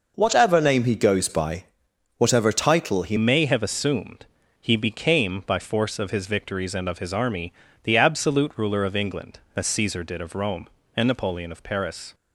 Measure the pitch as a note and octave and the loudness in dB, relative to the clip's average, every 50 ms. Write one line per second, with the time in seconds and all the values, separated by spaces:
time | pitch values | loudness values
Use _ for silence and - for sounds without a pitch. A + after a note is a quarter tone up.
0 | _ _ _ - G3+ A3+ - B3 A#3+ G#3 F3 E3 D3+ C#3+ C3+ B2+ A#2 B2 A#2 - | _ _ _ 0 0 4 6 6 6 6 6 4 4 4 4 4 2 2 0 4
1 | - G#2 G2 F#2+ F2+ - - E2 D#2 D#2 E2 F#2 - _ _ _ _ _ _ _ | 4 4 4 4 0 0 -2 -2 -2 -2 -4 -8 -10 _ _ _ _ _ _ _
2 | _ _ _ _ B2 A2+ B2+ A#2+ G#2+ A2 G#2 - - C#3+ D#3 E3+ D#3+ - G#2 F#2 | _ _ _ _ 2 4 4 4 4 2 0 2 2 2 2 2 0 -2 -2 -2
3 | F2+ - G#2+ G#2+ A2 A#2+ C3 D#3+ D#3+ B2+ C#3 A#2 - - - - - C#3+ C#3+ G#2 | -2 -2 -2 0 2 2 2 2 2 0 0 -2 -2 -4 -4 -4 -2 -2 -2 -2
4 | E2+ - - - - _ _ _ _ _ _ _ - - A#2 G#2+ A2+ A2+ - - | -6 -10 -18 -20 -20 _ _ _ _ _ _ _ 0 0 0 2 2 -4 -4 -2
5 | - D#3+ E3+ D#3+ A2+ F2+ F2+ G2 - - G2 F2+ - - - G#2+ G#2+ G#2 - - | 0 2 2 2 2 0 -4 -6 -4 -2 -4 -4 -2 -4 -2 -2 -2 -2 -4 -6
6 | G#2 F#2 - G#2 F#2+ F#2 G#2 G2+ _ - G2 F#2 F#2 F2+ F#2+ F#2+ F2+ F2+ E2+ - | -6 -4 -4 -6 -4 -2 -4 -4 _ -4 -6 -6 -4 -4 -4 -4 -4 -4 -6 -6
7 | G2 F2 F#2+ G#2 B2 B2 A2 F2 E2+ E2+ _ _ _ _ _ _ _ A2+ A2 A2+ | -6 -6 -4 -2 -2 -2 -4 -6 -8 -10 _ _ _ _ _ _ _ 2 4 4
8 | B2+ D#3+ D#3 - - D#3+ C#3 C#3+ C#3+ D3 - - A2 G#2 G#2 G2+ G2 G2 F#2+ G#2 | 4 4 2 0 -2 0 2 2 0 0 -2 -4 -2 0 0 0 -2 -2 -2 -2
9 | G2+ G2 E2+ E2+ - - - - _ _ _ G2+ - - - - G#2+ G2 - F#2 | -4 -2 -6 -8 -10 -12 -18 -20 _ _ _ -6 -4 -4 -2 0 -2 -2 -2 -6
10 | F2 - F2+ E2 F2 E2 - F#2+ G2+ G#2 F#2+ E2+ D#2+ - _ _ _ _ _ - | -8 -8 -8 -8 -8 -8 -6 -4 -2 -2 -4 -6 -8 -14 _ _ _ _ _ 0
11 | A2+ B2+ B2 - - F#2+ F2 F2 E2+ E2 E2 - _ - G#2+ G2 F#2+ E2 - - | 0 0 0 0 -2 -4 -4 -4 -8 -10 -12 -14 _ -6 -4 -4 -4 -6 -8 -12
12 | - - - _ _ _ | -16 -18 -20 _ _ _